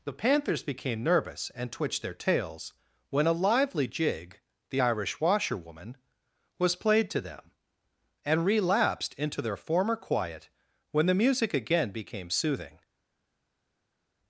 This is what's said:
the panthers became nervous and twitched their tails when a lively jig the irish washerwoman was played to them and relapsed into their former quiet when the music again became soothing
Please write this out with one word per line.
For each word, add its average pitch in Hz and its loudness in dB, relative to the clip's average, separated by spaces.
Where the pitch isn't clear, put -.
the 135 -6
panthers 262 0
became 120 -4
nervous 127 0
and 120 -6
twitched - -4
their 92 -6
tails 92 -2
when 147 2
a 170 4
lively 190 2
jig 95 -4
the 131 0
irish 117 0
washerwoman 110 -2
was 175 2
played 220 2
to 127 0
them 82 -14
and 165 2
relapsed 196 2
into 147 -4
their 107 -2
former 196 0
quiet 90 -4
when 156 4
the 185 4
music 233 2
again 135 0
became 95 -8
soothing 90 -2